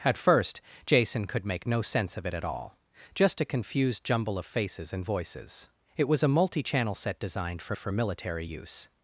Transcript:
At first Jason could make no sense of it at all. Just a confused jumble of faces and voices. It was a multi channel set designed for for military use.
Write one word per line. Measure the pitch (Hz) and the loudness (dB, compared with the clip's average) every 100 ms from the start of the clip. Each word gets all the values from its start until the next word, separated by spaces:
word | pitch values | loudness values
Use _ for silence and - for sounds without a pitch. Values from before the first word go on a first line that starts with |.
At | 139 - | 2 4
first | - 147 95 - - - | 6 6 4 -6 -16 -14
Jason | - 135 117 117 104 | 4 4 4 -2 -2
could | 117 | -4
make | 98 92 120 | -2 -4 0
no | 117 | 0
sense | 107 123 98 - | 0 -2 -2 -4
of | |
it | 90 | -4
at | 87 | -2
all. | 82 62 57 _ _ - - | -4 -6 -8 _ _ -20 -12
Just | - 190 - | 2 2 4
a | |
confused | 156 131 104 139 131 117 | -2 -2 -2 0 0 0
jumble | - 117 110 98 | 0 0 2 -2
of | |
faces | - 120 101 - 80 | -2 -4 -2 -4 -4
and | 95 | -4
voices. | 92 98 82 65 - - - _ _ - | -2 -2 -2 -8 -6 -8 -8 _ _ -2
It | 135 | 0
was | 147 | 4
a | 143 | 4
multi | 147 185 160 | 4 2 0
channel | - 135 113 | 0 0 0
set | 98 107 - | -2 -4 -2
designed | 98 104 87 87 | -4 -2 -4 -6
for | - 104 | -6 -6
for | 104 | -2
military | 101 113 87 92 85 | 0 0 -2 -4 -4
use. | 82 76 - - - _ | -6 -8 -10 -10 -12 _